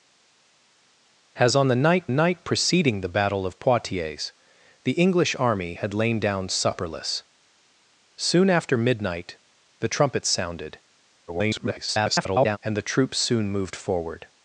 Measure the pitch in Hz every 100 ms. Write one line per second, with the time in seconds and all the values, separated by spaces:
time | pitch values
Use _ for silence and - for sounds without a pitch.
0 | _ _ _ _ _ _ _ _ _ _
1 | _ _ _ - 123 135 135 123 151 180
2 | - 127 170 180 - 135 - 175 139 101
3 | 90 101 101 98 95 - - 120 - 92
4 | 78 73 - _ _ _ _ _ 127 127
5 | 185 175 151 - 123 101 87 87 107 104
6 | 113 113 101 98 95 - 110 - 87 71
7 | - - _ _ _ _ _ _ _ _
8 | _ - - 165 196 170 - 120 117 120
9 | 101 85 - - _ _ _ _ 113 -
10 | 139 104 - - 87 82 78 - _ _
11 | _ _ - 85 107 107 113 - - 107
12 | 107 175 - 95 113 104 110 104 - -
13 | 131 - - 120 101 101 95 - - 90
14 | 82 80 - _